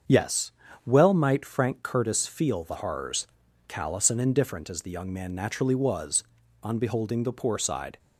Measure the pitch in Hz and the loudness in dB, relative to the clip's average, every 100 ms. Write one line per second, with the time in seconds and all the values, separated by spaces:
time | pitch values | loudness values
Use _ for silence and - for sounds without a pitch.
0 | - 127 - - - _ - - - 131 | 6 4 4 -6 -6 _ -20 -14 4 6
1 | 180 185 139 139 - - 127 135 - 127 | 8 6 2 0 -2 -2 -2 -2 -2 -2
2 | 113 104 - - 156 95 80 - 95 71 | 0 -2 -4 -2 -2 -2 -6 -8 -6 -6
3 | 65 - - _ _ _ - - 78 92 | -6 -8 -8 _ _ _ -12 -8 -6 0
4 | - 117 127 131 131 87 76 87 95 87 | 0 2 2 2 0 -6 -10 -10 -8 -8
5 | 92 92 92 92 104 - 131 131 135 87 | -6 -6 -6 -6 -6 -2 0 2 2 0
6 | 76 - - _ _ _ 107 113 117 117 | -2 -2 -4 _ _ _ -4 -2 0 -2
7 | 110 117 120 123 123 104 - 69 67 - | -2 -2 -2 -2 -2 -2 -2 -4 -8 -14
8 | _ | _